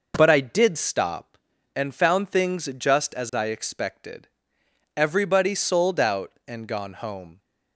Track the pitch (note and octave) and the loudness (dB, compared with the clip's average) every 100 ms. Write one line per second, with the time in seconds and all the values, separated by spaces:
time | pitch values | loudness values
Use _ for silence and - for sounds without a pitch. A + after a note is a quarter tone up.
0 | _ - D#3 D3+ C3 G3 A3+ D#3+ - - | _ 4 6 6 2 2 2 2 -4 -2
1 | F2+ D#2+ - _ _ _ _ C3+ C#3 - | -2 -4 -12 _ _ _ _ -6 -6 0
2 | E3+ F#3 G3+ F#3+ F#3 F#3 D3+ C3 C#3+ C#3+ | 2 2 0 -2 0 -4 -6 -2 2 2
3 | - - A#2+ A#2+ A2 A2 - - G2+ _ | 0 -8 -6 -4 -4 -6 -10 -6 -8 _
4 | - - _ _ _ _ _ _ _ - | -16 -16 _ _ _ _ _ _ _ -2
5 | D3+ F3+ G3 F#3+ F#3+ G3+ - F3 F3+ E3 | 0 0 2 2 2 -2 0 2 2 2
6 | A#2 G2 F#2 _ - A#2 A2 G#2+ G2 F#2 | 0 0 -6 _ -14 -12 -8 -8 -8 -10
7 | A2 G2 F2 E2+ _ _ _ | -10 -10 -14 -20 _ _ _